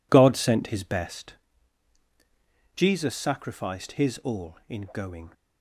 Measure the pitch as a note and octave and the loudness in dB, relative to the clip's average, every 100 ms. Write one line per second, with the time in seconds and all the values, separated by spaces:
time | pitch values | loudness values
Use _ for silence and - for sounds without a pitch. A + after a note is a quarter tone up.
0 | _ C3+ C3 A#2 - A2 - G#2 F#2+ F#2+ | _ 8 8 6 0 0 -2 -8 -6 -6
1 | E2+ - - - _ _ _ _ _ _ | -6 -12 -18 -20 _ _ _ _ _ _
2 | _ _ _ _ _ _ _ - F#3+ F#3+ | _ _ _ _ _ _ _ 0 2 2
3 | D3+ - D3 C3+ - - G2+ F#2+ - - | -2 -4 -4 -4 -8 -8 -8 -8 -10 -2
4 | C#3+ A2+ C3 G#2+ E2 - _ A2 G2 - | -2 -2 -8 -6 -10 -16 _ -12 -10 -10
5 | F#2+ E2+ E2 _ _ _ | -10 -12 -16 _ _ _